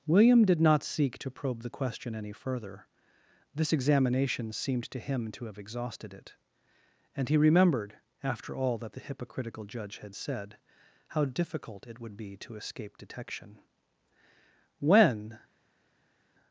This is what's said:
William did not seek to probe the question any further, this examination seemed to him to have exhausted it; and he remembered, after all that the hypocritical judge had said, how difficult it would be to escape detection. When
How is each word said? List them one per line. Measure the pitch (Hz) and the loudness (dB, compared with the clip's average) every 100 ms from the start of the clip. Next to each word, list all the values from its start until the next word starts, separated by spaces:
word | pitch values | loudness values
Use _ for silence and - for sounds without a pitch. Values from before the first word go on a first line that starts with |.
| - | 4
William | 180 233 240 | 6 8 8
did | 196 165 | 6 6
not | 160 151 | 6 6
seek | - - 139 - | 2 0 0 -2
to | 131 | -10
probe | - 135 117 | -4 -4 -4
the | 117 | -6
question | - 127 - 123 | -4 -6 -4 -8
any | 110 104 | -6 -8
further, | 101 131 127 104 98 - _ _ _ _ _ _ | -8 -6 -6 -8 -14 -18 _ _ _ _ _ _
this | 139 156 | -4 0
examination | 151 127 143 127 127 135 - 110 | 2 4 4 4 2 0 -2 -6
seemed | - - 127 - | -4 -2 -2 -4
to | 120 | -8
him | - 131 113 | -4 -4 -4
to | - | -8
have | 113 101 | -10 -10
exhausted | 104 120 120 - 104 | -10 -6 -8 -8 -12
it; | 95 - _ _ _ _ _ _ _ _ | -14 -18 _ _ _ _ _ _ _ _
and | - 127 | -6 0
he | 151 | 4
remembered, | 156 170 185 131 104 - _ _ | 6 6 6 4 -4 -14 _ _
after | 135 113 - 135 | -6 -4 -6 -2
all | 131 117 | -2 -2
that | 110 | -6
the | - | -10
hypocritical | - 131 123 - 117 110 | -10 -10 -8 -6 -8 -8
judge | 104 117 104 - | -10 -8 -10 -10
had | 104 | -14
said, | 98 - 123 101 - _ _ _ _ _ | -10 -6 -6 -8 -16 _ _ _ _ _
how | 156 | -2
difficult | 143 127 170 156 - 101 123 | -2 -2 -4 -4 -8 -14 -14
it | 117 | -12
would | 113 | -10
be | 101 101 98 | -10 -10 -10
to | - 107 | -12 -12
escape | - - 104 - | -10 -10 -12 -12
detection. | - - 117 - 101 104 _ _ _ _ _ _ _ _ _ _ _ _ | -14 -12 -10 -12 -12 -20 _ _ _ _ _ _ _ _ _ _ _ _
When | 143 208 175 110 107 113 _ _ _ _ _ _ _ _ _ _ _ | 6 8 6 2 -8 -14 _ _ _ _ _ _ _ _ _ _ _